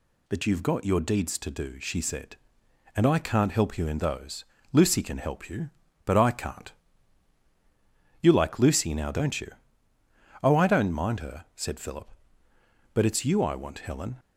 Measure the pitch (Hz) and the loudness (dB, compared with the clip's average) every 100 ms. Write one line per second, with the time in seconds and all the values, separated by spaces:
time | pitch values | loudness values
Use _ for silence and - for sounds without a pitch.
0 | _ _ _ 95 107 90 110 160 98 92 | _ _ _ -2 0 0 0 -2 0 0
1 | 80 107 85 - 90 73 69 65 - 90 | 2 0 0 -6 -8 -8 -8 -8 -6 -4
2 | - 71 - - _ _ _ _ _ - | -4 -6 -12 -20 _ _ _ _ _ 0
3 | 123 160 - 113 101 113 101 - 80 76 | 2 2 0 0 2 2 0 0 -4 -2
4 | 82 65 71 - - _ _ 139 180 - | -2 -4 -10 -16 -16 _ _ 4 4 2
5 | - 67 - 67 - 95 160 _ _ _ | -2 -6 -8 -8 -10 -10 -10 _ _ _
6 | - 98 120 117 - - - _ _ _ | 2 4 4 0 -10 -12 -18 _ _ _
7 | _ _ _ _ _ _ _ _ _ _ | _ _ _ _ _ _ _ _ _ _
8 | _ _ 165 131 80 - 127 151 82 76 | _ _ 6 6 2 4 4 4 0 -4
9 | 73 - 151 - - - _ _ _ _ | -2 -2 -2 -4 -10 -16 _ _ _ _
10 | _ _ _ - 131 151 185 - 98 78 | _ _ _ -2 2 4 4 2 0 0
11 | 92 113 71 67 - - - 71 - 71 | -2 -4 -8 -12 -18 -10 -8 -8 -10 -12
12 | - - _ _ _ _ _ _ _ - | -16 -20 _ _ _ _ _ _ _ 2
13 | 110 - 135 202 82 67 71 - - 67 | 2 2 0 0 0 -4 -10 -12 -10 -8
14 | 98 127 _ | -8 -10 _